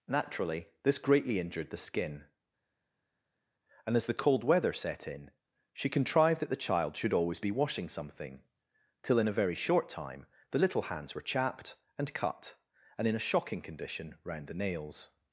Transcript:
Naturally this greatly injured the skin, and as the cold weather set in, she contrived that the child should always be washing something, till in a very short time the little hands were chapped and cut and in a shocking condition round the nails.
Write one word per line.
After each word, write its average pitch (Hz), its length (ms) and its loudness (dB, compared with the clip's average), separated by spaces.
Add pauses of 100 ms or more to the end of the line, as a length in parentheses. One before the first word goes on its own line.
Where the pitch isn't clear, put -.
Naturally 90 600 0 (160)
this 135 140 6
greatly 139 420 4
injured 82 300 -4
the - 80 -4
skin, 73 480 -2 (1600)
and 117 100 2
as 113 100 4
the 113 80 -2
cold 131 300 2
weather 135 280 2
set - 340 -4
in, 71 240 -10 (420)
she - 160 -4
contrived 156 520 4
that - 100 -4
the - 60 0
child 82 400 0
should 104 180 0
always 85 260 2
be 101 100 0
washing 110 380 -2
something, 73 540 -8 (600)
till 120 160 4
in 110 100 4
a 107 40 2
very 98 220 2
short - 340 2
time 69 380 -8 (240)
the 131 80 0
little 180 240 2
hands 78 320 -8
were - 60 -4
chapped - 560 -2 (220)
and 143 160 -4
cut - 400 -4 (420)
and 113 120 0
in 110 80 2
a 110 100 -4
shocking 117 340 0
condition 78 640 -8
round 78 220 -6
the 82 80 -10
nails. 85 560 -4 (220)